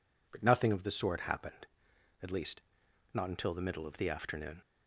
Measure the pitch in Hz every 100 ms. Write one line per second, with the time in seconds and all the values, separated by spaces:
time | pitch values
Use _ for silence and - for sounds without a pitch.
0 | _ _ _ - 107 127 113 98 98 -
1 | 101 85 - 78 - - - _ _ _
2 | _ _ 90 92 76 - _ _ _ _
3 | _ - 92 87 101 85 92 85 78 -
4 | 92 76 - 78 76 85 _ _